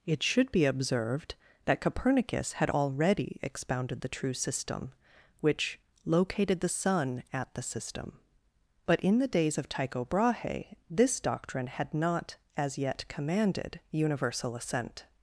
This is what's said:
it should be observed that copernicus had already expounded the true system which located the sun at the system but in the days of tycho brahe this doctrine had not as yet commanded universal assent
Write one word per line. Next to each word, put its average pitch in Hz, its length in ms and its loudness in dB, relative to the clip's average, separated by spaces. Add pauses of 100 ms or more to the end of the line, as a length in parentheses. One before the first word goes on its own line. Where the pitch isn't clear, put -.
it 160 180 0
should - 280 4
be 165 140 6
observed 131 680 0 (300)
that - 160 2
copernicus - 720 2
had - 180 2
already 143 760 2
expounded 127 580 -4
the - 140 -6
true 135 180 -2
system - 600 -6 (480)
which - 400 0 (240)
located 185 560 2
the 180 80 0
sun 143 640 0
at 127 220 -6
the 123 80 -6
system - 560 -10 (680)
but 170 140 4
in 202 180 4
the 269 80 2
days 160 320 2
of 135 100 -4
tycho 127 360 -4
brahe 202 720 0 (120)
this 226 320 2
doctrine 123 460 -4
had 135 260 -6
not 160 440 -2 (200)
as 143 220 -4
yet 135 300 -4
commanded 175 720 -2 (100)
universal 139 640 0
assent - 500 -6 (180)